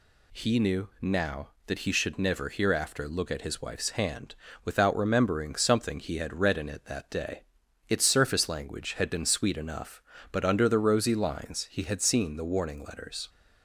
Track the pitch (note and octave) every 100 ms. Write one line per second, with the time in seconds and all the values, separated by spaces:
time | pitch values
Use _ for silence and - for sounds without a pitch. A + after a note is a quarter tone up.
0 | _ _ _ - A2+ A#2+ G2+ F#2 G#2 -
1 | F#2 F#2+ D#2 C#2 D2+ _ - F#2+ - -
2 | - - F#2+ F2 C#2+ - G2 D#2+ D2+ -
3 | D2 E2 F2+ D2 D#2+ - - - - -
4 | G2 - - - - - - - G2 -
5 | G#2 A#2 A#2 D#2 D2+ C#2 - A#2 - D2
6 | - D#2+ E2 E2 G2+ E2+ D2 C#2+ - -
7 | - - D2 - _ _ _ _ _ A2
8 | - C3+ C3 F2+ - D#2 C#2 - - -
9 | F#2 F2 D#2+ - G#2 D#2+ D#2 D2 - -
10 | _ - - F#2+ F#2 G2+ A#2 A2+ G#2+ G#2+
11 | A#2 A2 F2+ C#2 - - - - F2 G2+
12 | - B2+ F2 D2+ E2 F#2+ E2 D2 - -
13 | - - - _ _ _